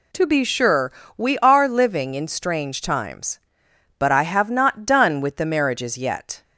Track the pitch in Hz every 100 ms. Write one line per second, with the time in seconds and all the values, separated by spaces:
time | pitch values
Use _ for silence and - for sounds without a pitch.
0 | _ - 339 294 247 - - 147 131 -
1 | - - 240 277 262 277 277 240 247 175
2 | 131 135 156 - 180 160 143 131 - 139
3 | 98 52 - - _ _ _ _ _ _
4 | 139 139 160 196 208 247 262 214 214 269
5 | 202 143 143 - 160 156 139 123 123 123
6 | 127 98 - - _